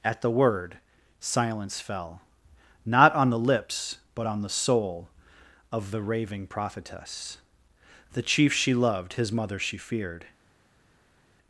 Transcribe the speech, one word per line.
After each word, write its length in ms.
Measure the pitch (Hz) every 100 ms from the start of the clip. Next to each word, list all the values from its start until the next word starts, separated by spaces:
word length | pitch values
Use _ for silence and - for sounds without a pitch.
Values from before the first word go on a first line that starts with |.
At 180 | 113 113
the 100 | 123
word, 460 | 117 135 98 90 - _ _ _ _
silence 600 | - 127 117 110 101 -
fell, 420 | - 98 85 82 _ _ _ - _ _
not 280 | 110 120 156
on 160 | 160 131
the 80 | 117
lips, 580 | 120 120 - - - - _
but 120 | - 113
on 160 | 104
the 80 | 98
soul 600 | - - 120 101 87 - - - - - _ _
of 200 | 117 98
the 100 | 110
raving 460 | 101 113 107 101 95
prophetess: 920 | - 101 - - 92 - - - - _ _ _ _ - - _
the 80 | 131
chief 320 | - - 147
she 200 | - -
loved, 400 | 123 120 98 90
his 180 | - 113
mother 280 | 113 107 98
she 180 | - 98
feared. 480 | - 113 92 85 - _ _ _ _ _ _ _ _ _ _ _